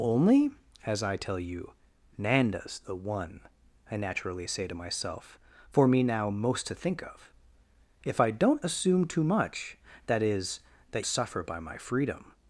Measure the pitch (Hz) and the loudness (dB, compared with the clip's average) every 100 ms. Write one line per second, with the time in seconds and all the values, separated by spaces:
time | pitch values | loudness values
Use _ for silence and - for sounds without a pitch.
0 | 117 117 180 277 294 - _ - - 104 | 2 4 6 6 4 -2 _ -10 -4 -2
1 | 104 95 - 95 87 87 - _ _ _ | -2 -4 -4 -4 -4 -8 -10 _ _ _
2 | _ - 104 135 120 95 - - - 92 | _ -6 0 2 2 -2 -8 -14 -10 -8
3 | 98 104 85 - - _ - _ - 107 | -4 -4 -6 -10 -20 _ -20 _ -8 -6
4 | 98 92 95 90 87 - 90 85 87 - | -4 -4 -6 -6 -6 -6 -6 -6 -6 -6
5 | 95 82 - - - - - - 135 127 | -6 -8 -14 -20 -20 -20 0 4 6 6
6 | 127 113 104 101 117 127 - - 180 170 | 2 0 -2 0 0 -2 -6 -4 -4 -4
7 | - - - _ - _ _ _ _ _ | -8 -16 -20 _ -20 _ _ _ _ _
8 | - - 117 110 220 302 170 - 185 185 | -4 2 2 4 4 4 0 0 2 4
9 | 170 - 156 202 87 - - - - - | 2 2 2 2 0 -6 -12 -16 -20 -14
10 | - 113 107 101 92 - - - _ 113 | -2 2 2 0 -4 -10 -14 -20 _ -6
11 | - - 120 98 82 85 80 - - 123 | -4 -4 -2 -6 -6 -8 -10 -14 -2 0
12 | 135 80 - _ | 0 -4 -14 _